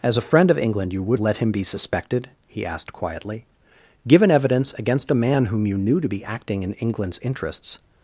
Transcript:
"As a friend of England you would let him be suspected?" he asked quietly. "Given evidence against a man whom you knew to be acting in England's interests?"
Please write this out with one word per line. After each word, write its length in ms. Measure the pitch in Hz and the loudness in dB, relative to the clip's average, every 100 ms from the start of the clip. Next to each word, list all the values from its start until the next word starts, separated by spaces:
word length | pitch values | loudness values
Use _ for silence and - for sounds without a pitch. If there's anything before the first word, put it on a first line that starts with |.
"As 140 | 123 117 | 2 0
a 40 | |
friend 280 | - 160 180 | 4 6 6
of 80 | 147 | 4
England 360 | 120 104 92 | 0 -2 -2
you 100 | 95 | -4
would 160 | 95 120 | -2 0
let 200 | 107 104 | 0 0
him 120 | 113 | -2
be 140 | 101 | 0
suspected?" 640 | 95 95 - 90 - 123 123 _ _ | 0 -2 -2 -4 -2 -6 -6 _ _
he 180 | - | -10
asked 280 | 95 82 - | -8 -8 -10
quietly. 520 | - 87 82 98 110 _ _ _ _ _ _ 120 | -8 -8 -8 -10 -12 _ _ _ _ _ _ 4
"Given 240 | 165 202 | 6 6
evidence 420 | 147 131 127 131 | 4 4 0 0
against 360 | - 113 135 - | -4 -2 -2 0
a 60 | 131 | 0
man 300 | 120 139 113 | 2 2 2
whom 200 | 110 104 | 0 0
you 120 | 98 | 0
knew 220 | 101 165 | 0 0
to 80 | 139 | -2
be 160 | 98 | -6
acting 380 | - 110 - 98 | -8 -10 -6 -6
in 120 | 92 | -4
England's 440 | - 113 107 95 - | -4 -4 -4 -4 -4
interests?" 580 | 120 131 78 - - - _ _ | -6 -6 -6 -8 -10 -10 _ _